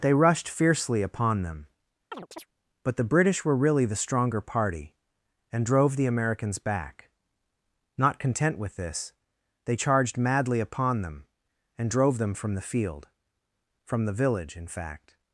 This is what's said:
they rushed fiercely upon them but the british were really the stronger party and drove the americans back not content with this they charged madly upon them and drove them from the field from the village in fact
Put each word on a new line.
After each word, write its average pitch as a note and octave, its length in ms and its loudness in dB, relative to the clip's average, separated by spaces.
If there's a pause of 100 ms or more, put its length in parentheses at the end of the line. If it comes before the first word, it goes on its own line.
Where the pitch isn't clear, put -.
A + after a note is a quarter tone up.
they C#3 140 4
rushed D#3+ 340 4
fiercely D3 540 2
upon G#2+ 400 0
them D#2 240 -8 (1160)
but B2+ 100 -2
the B2+ 80 0
british F3+ 400 4
were D3 140 2
really C#3+ 280 4
the G#2 120 -2
stronger B2 420 -2
party F2+ 560 -4 (560)
and A#2 140 -2
drove C3+ 320 4
the C3+ 80 2
americans A2+ 520 -2
back F#2+ 520 -6 (880)
not C3+ 200 2
content C#3+ 400 0
with G2 200 -8
this - 360 -8 (520)
they A#2+ 100 0
charged C3+ 460 2
madly B2 400 2
upon B2 420 -2
them D2+ 240 -10 (540)
and A#2 100 -2
drove B2+ 300 2
them G#2 160 0
from G#2 180 -4
the F#2+ 80 -2
field F2 460 -4 (760)
from A#2 220 -2
the G#2 80 -2
village G#2 440 -2
in E2+ 100 -12
fact D#2+ 480 -12 (180)